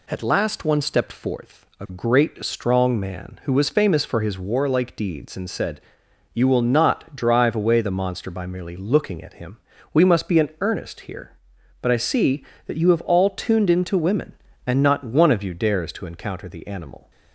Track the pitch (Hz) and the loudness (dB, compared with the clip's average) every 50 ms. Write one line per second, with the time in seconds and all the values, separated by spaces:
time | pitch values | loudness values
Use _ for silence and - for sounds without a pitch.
0 | _ - - - 117 113 143 190 214 214 - - - 156 151 151 143 - - 127 | _ -8 -8 -4 0 0 2 2 0 -2 -6 -4 -2 -2 0 0 -2 0 -2 -2
1 | - - - - - 101 82 - - _ - _ _ _ _ _ 101 - 90 92 | -2 -2 -14 -8 -6 -6 -6 -6 -10 _ -20 _ _ _ _ _ -12 -12 -10 -6
2 | - 117 120 135 156 151 - - - - - - - 120 123 123 127 127 123 107 | 0 4 4 4 4 2 -4 -10 -10 -10 -10 -4 0 2 2 4 2 2 0 0
3 | 98 95 92 - - - - - - - 127 135 147 - - 208 208 208 170 147 | -2 -4 -6 -8 -12 -14 -16 -10 -4 0 0 0 0 2 0 2 2 4 2 0
4 | - - - 113 107 107 95 92 92 95 113 131 143 143 131 127 127 - - - | 0 -2 -2 0 0 0 -2 -4 -4 -2 -2 0 0 0 0 -2 -2 -4 -6 -6
5 | 107 95 82 67 65 - - 95 92 90 - - 104 85 78 - _ _ _ _ | -4 -4 -4 -8 -10 -12 -10 -10 -10 -8 -6 -4 -4 -4 -4 -10 _ _ _ _
6 | _ _ _ _ _ _ _ 113 127 131 131 123 120 120 127 151 160 135 - - | _ _ _ _ _ _ _ 0 2 2 4 2 2 2 2 4 4 2 2 -2
7 | - - 147 127 120 117 117 123 123 117 101 113 104 113 117 117 101 101 92 95 | -8 -18 -10 -2 0 2 4 4 4 2 2 0 2 2 2 2 2 0 -2 -2
8 | 95 92 87 - - 95 87 92 90 90 90 92 87 85 87 87 95 107 127 151 | -2 -4 -6 -6 -10 -10 -8 -8 -8 -8 -8 -8 -8 -10 -10 -10 -2 0 0 0
9 | - - 92 78 - - - - 85 82 113 _ _ _ _ - - _ _ 156 | 0 0 -10 -10 -10 -16 -14 -14 -14 -14 -14 _ _ _ _ -20 -20 _ _ 4
10 | 185 185 175 160 - - 180 160 151 147 - _ 190 214 214 147 - - - - | 4 6 4 2 2 2 2 2 2 2 -2 _ -2 -2 -2 -2 -6 -10 -16 -16
11 | - - - - - - - _ _ _ _ _ _ _ _ _ - 123 123 117 | -14 -14 -14 -14 -14 -18 -20 _ _ _ _ _ _ _ _ _ 0 0 0 0
12 | - - - 247 202 139 131 147 - - - - _ - - - 160 180 175 170 | 0 -2 0 2 2 2 2 -2 -6 -18 -20 -16 _ -8 -4 2 2 2 2 2
13 | - - 170 175 190 202 196 - - - 220 220 208 170 170 175 180 - 202 180 | 2 2 4 4 4 2 0 -4 0 2 2 2 4 4 2 2 2 0 0 0
14 | 156 175 208 185 - - - _ _ - _ _ _ 127 123 135 143 143 139 - | 2 0 0 -2 -4 -8 -16 _ _ -20 _ _ _ 0 2 4 4 4 2 2
15 | - 117 117 147 170 160 120 98 101 95 85 87 117 107 104 92 82 78 - - | -2 -2 4 4 6 6 4 2 0 -6 -4 0 0 0 2 0 -2 -4 -8 -10
16 | 98 85 87 - - 104 95 90 - 90 98 85 - - 101 95 80 71 - - | -10 -10 -10 -8 -8 -8 -8 -6 -10 -12 -12 -10 -10 -8 -8 -8 -8 -10 -14 -16
17 | - _ _ _ _ _ | -20 _ _ _ _ _